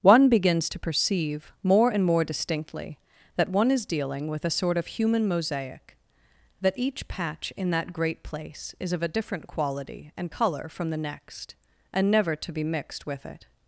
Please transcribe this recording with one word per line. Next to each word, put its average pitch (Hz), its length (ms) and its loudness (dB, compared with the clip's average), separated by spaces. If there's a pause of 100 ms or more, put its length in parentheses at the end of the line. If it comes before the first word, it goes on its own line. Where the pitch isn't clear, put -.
One 247 280 10
begins 175 400 4
to - 100 -8
perceive 156 800 -2
more 208 300 4
and 202 120 2
more 165 200 4
distinctly 156 760 -6 (380)
that 165 140 2
one 202 200 4
is 262 160 0
dealing 139 420 -2
with 156 160 -4
a 170 60 0
sort 175 260 0
of 170 120 -2
human 220 400 0
mosaic; 156 680 -4 (640)
that 190 160 2
each 254 320 -4
patch - 480 -6
in 185 140 -2
that 170 240 -2
great 165 300 -2
place 156 560 -12
is 175 140 -2
of 165 100 -2
a 170 40 -2
different 180 380 -4
quality 139 720 -6
and 175 140 -4
colour 160 400 -2
from 165 220 -4
the 160 60 -2
next - 600 -10 (360)
and 196 160 2
never 190 280 2
to - 160 -10
be 156 100 -4
mixed 156 440 -6
with 143 180 -8
it. 143 220 -16 (200)